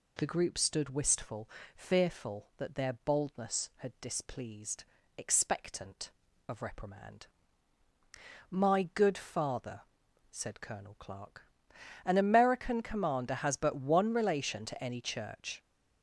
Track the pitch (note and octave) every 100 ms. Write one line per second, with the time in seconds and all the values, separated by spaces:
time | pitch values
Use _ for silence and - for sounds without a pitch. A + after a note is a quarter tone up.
0 | _ - D3 E3 F3 - - D#3 C#3 C3+
1 | B2+ - - G#2+ A2 - - - - F#3
2 | F3 - A#2 G#2 - _ C3+ - C3 B2
3 | - D3 D3 - A#2 - - _ B2+ _
4 | B2 - - - A#2+ G#2 G#2+ - - _
5 | _ - - - - - - - G2 -
6 | - _ _ _ - A#2 A2+ - G2+ F#2+
7 | G#2 G#2+ - _ _ _ _ _ _ _
8 | _ - - - - F#3 G3 G3 F3 -
9 | G3+ G3 - F3 D3 A#2+ G#2 F#2 - _
10 | _ _ _ - A2+ - - G#2+ G2+ G2+
11 | - G2 G2+ - _ _ _ - - -
12 | - F#3 G3+ A3+ B3 B3+ - A#3 - G#3+
13 | E3+ C3 B2 C3 D3 C3+ D3+ C#3+ C3+ E3
14 | G#3+ A#3 G#3+ D3+ - G2+ G#2+ - B2+ B2
15 | - - G#2+ - - - _ _ _ _